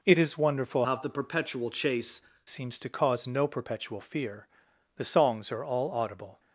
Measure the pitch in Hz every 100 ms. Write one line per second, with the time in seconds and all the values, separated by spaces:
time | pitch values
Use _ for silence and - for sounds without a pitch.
0 | - 165 156 - 151 139 123 135 120 131
1 | 143 - - 165 151 131 117 - 151 120
2 | 117 - _ _ - - 127 - 127 -
3 | 143 120 131 131 147 135 - 113 - 101
4 | - 151 120 104 - _ _ _ _ -
5 | 123 170 139 110 104 113 147 123 147 120
6 | 113 90 98 - _